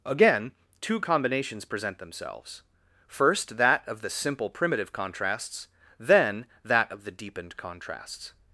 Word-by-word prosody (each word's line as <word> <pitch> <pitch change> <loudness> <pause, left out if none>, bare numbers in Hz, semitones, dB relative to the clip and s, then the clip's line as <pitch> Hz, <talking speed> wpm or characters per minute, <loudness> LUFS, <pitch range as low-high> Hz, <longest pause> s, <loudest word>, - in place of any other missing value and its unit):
Again, 170 - +4 0.3
two 220 +1 -2
combinations 130 - -1
present 100 -3 -6
themselves; 85 -2 -13 0.4
first - - +1
that - - +5
of 110 - -9
the - - -7
simple 140 -2 -3
primitive 175 -2 -2
contrasts, 95 -3 -5 0.3
then 105 +4 +4 0.2
that 115 -2 +3
of 100 +2 -14
the - - -10
deepened 100 -3 -14
contrasts. 90 -1 -12
110 Hz, 125 wpm, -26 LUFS, 95-135 Hz, 0.4 s, that